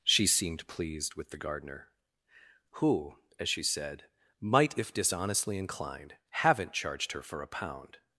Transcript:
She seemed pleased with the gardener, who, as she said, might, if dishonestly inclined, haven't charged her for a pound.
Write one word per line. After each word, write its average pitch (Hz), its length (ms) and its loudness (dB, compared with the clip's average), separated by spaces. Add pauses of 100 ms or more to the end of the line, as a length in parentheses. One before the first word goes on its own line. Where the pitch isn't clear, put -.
She - 240 6
seemed 82 400 2
pleased 78 480 -6
with 78 140 -10
the - 80 -12
gardener, 71 540 -8 (840)
who, 87 440 2 (220)
as - 100 -2
she - 160 -2
said, 73 400 -4 (360)
might, 131 380 4
if 113 140 -4
dishonestly 98 680 0
inclined, 73 580 -8 (140)
haven't 107 440 2
charged - 380 -4
her 71 100 -6
for 73 200 -8
a 73 60 -10
pound. - 520 -10 (200)